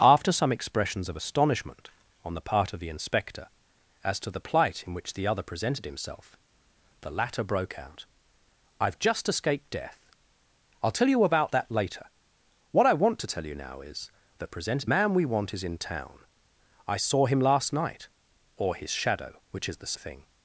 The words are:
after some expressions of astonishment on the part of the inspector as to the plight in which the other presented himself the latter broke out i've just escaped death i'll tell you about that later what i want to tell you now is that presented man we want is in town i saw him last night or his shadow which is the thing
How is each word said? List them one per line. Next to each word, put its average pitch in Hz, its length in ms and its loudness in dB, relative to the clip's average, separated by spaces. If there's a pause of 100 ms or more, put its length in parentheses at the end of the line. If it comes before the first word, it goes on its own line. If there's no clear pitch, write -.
after 143 280 8
some 147 200 2
expressions 101 580 -2
of 78 60 -8
astonishment - 760 0 (340)
on 85 80 -6
the 82 80 -6
part 101 320 2
of 95 60 -10
the 85 100 -8
inspector - 560 -4 (580)
as 98 180 -2
to 104 100 -8
the - 80 -6
plight - 480 2
in 90 80 -6
which - 180 -8
the 98 140 -2
other 98 160 0
presented 110 420 -6
himself - 500 -12 (680)
the - 100 -8
latter 117 320 -4
broke 95 340 -2
out 71 300 -16 (720)
i've 101 180 0
just - 320 0
escaped 147 400 0
death - 400 -10 (720)
i'll 110 160 0
tell 247 100 4
you 262 160 6
about 156 280 2
that - 200 0
later 107 360 -2 (640)
what 233 160 6
i 247 60 6
want 196 260 2
to - 80 -8
tell 80 180 -6
you 76 80 -6
now 67 280 -10
is - 280 -14 (300)
that 85 120 -8
presented 123 420 -4
man 196 240 4
we 180 120 4
want 107 280 0
is 90 80 -6
in 85 160 -4
town 69 400 -8 (720)
i 101 80 0
saw 135 300 2
him 131 140 2
last 135 320 4
night - 360 -6 (480)
or 95 180 -2
his - 160 -8
shadow - 500 -2 (120)
which - 160 -6
is 82 80 -6
the - 180 -10
thing 71 320 -14 (180)